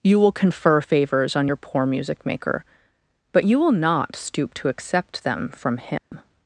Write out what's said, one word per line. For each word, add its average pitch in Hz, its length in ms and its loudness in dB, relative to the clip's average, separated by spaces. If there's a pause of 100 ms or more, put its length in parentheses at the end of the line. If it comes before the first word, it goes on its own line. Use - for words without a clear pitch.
You 202 160 4
will 208 120 6
confer 165 500 2
favors 139 560 0
on 143 120 0
your 143 100 -2
poor 135 300 -2
music 135 380 -4
maker; - 400 -4 (680)
but 175 140 4
you 226 140 4
will 320 140 4
not 160 420 0
stoop - 380 -6
to - 160 -4
accept - 560 -4
them 123 240 -4
from 123 300 -4
him. - 420 -10 (240)